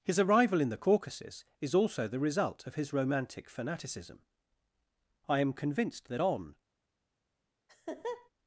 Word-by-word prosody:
His 190 +1 +1
arrival 205 -2 +6
in 140 - +2
the 110 0 -6
Caucasus 200 +2 +1 0.2
is 150 +3 -2
also 185 - +3
the 130 +4 -5
result 150 +1 -1
of 130 - -12
his 150 -1 -4
romantic 135 -1 -1
fanaticism. - - -8 1.0
I 140 -1 +3
am 140 -1 +2
convinced 145 - -3
that - - -4
on - - -1
145 Hz, 130 wpm, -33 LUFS, 135-190 Hz, 1.0 s, arrival